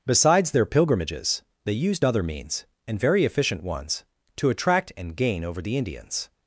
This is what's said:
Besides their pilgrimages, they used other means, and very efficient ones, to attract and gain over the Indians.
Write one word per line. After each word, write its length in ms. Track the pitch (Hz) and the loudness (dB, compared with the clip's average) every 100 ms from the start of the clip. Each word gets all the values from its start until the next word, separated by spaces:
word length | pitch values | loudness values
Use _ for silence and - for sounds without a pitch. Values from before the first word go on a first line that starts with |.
Besides 460 | - 123 151 180 170 | 2 4 6 4 4
their 140 | 127 | 2
pilgrimages, 760 | 104 143 165 110 78 76 - - _ _ | 4 2 4 2 0 -4 -4 -6 _ _
they 80 | - | -4
used 320 | 104 185 190 | -2 -2 2
other 180 | 131 113 | 2 2
means, 420 | 85 76 71 - - _ - | -2 -6 -8 -10 -10 _ -8
and 100 | 107 | 0
very 280 | 127 196 131 | 2 2 2
efficient 380 | - 135 85 | 0 -2 -4
ones, 420 | 87 76 71 - _ _ _ - | -6 -6 -6 -10 _ _ _ -2
to 140 | 139 | 0
attract 420 | 117 - 180 - - | 2 2 2 0 -10
and 200 | 87 82 | -10 -2
gain 280 | 123 90 | -2 0
over 160 | 85 87 | -4 -6
the 160 | 92 131 | -4 -2
Indians. 540 | 101 64 - - - _ | -4 -8 -10 -10 -10 _